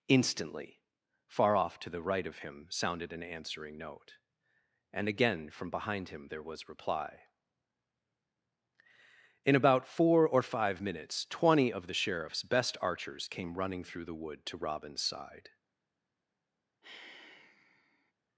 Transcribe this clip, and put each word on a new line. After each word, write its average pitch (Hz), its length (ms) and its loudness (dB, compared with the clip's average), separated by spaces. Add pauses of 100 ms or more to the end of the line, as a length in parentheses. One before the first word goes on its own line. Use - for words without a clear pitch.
Instantly, 80 720 2 (440)
far 107 300 2
off 90 240 0
to - 100 -12
the 85 120 -6
right 90 260 -2
of 78 120 -12
him, 73 300 -14
sounded 85 440 -4
an 85 100 -10
answering 78 540 -12
note, 76 400 -16 (760)
and 101 160 -4
again 104 420 0
from 90 200 -10
behind 90 400 -6
him 71 180 -14
there 78 160 -10
was 78 260 -12
reply. 78 540 -6 (2250)
In 139 100 6
about 131 320 6
four 165 400 6
or 131 140 10
five 101 420 0
minutes 87 440 -4
twenty 156 460 6
of 92 160 -8
the 90 60 -6
Sheriff's 85 500 -2
best 123 380 0
archers 85 460 -4
came 87 300 -8
running 95 260 -4
through 85 220 -10
the 82 100 -8
wood 78 320 -10
to - 100 -10
Robin's 76 440 -6
side. - 500 -8 (2750)